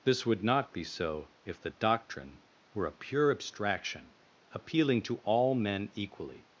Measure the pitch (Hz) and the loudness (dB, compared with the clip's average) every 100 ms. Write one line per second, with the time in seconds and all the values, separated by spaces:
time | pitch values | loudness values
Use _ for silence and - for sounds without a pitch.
0 | - 127 117 104 107 135 - - 80 - | 4 2 2 2 4 2 0 -8 -10 -4
1 | 85 78 76 _ - 85 - - 110 113 | -4 -4 -8 _ -14 -8 -10 0 2 2
2 | - - 67 73 _ _ _ 104 82 - | -2 -14 -14 -20 _ _ _ -4 -4 -6
3 | - 139 147 131 - - 104 92 - 78 | -4 2 2 2 -6 -4 -2 -2 -4 -10
4 | - _ _ _ _ - - 160 147 120 | -16 _ _ _ _ -14 -2 2 4 2
5 | - 120 - 113 131 120 104 98 101 - | 0 -4 2 2 4 2 0 -2 -6 -6
6 | 101 - 73 67 - _ | -8 -8 -12 -12 -20 _